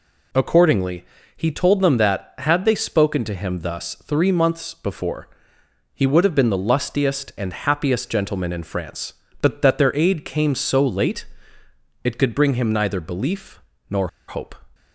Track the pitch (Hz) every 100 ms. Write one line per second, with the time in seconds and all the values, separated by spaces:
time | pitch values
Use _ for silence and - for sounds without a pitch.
0 | _ _ _ 131 131 254 262 110 92 90
1 | - _ _ - 160 147 180 196 185 120
2 | 104 95 - - 156 175 214 220 - -
3 | 151 147 107 92 92 90 85 85 - -
4 | - 147 190 180 165 165 - - 101 -
5 | 87 - - - _ _ _ _ _ _
6 | 135 151 185 143 120 95 101 135 - 143
7 | 139 139 - - 95 - - 147 139 123
8 | - 113 98 95 90 87 85 90 78 -
9 | - _ _ - 143 - 139 - 139 147
10 | 170 175 - 156 151 135 - 135 139 92
11 | 131 220 - - - - - _ _ _
12 | 123 - 127 113 143 123 117 107 104 92
13 | 80 90 131 190 - - _ _ _ 101
14 | 92 _ - 80 - - - _ _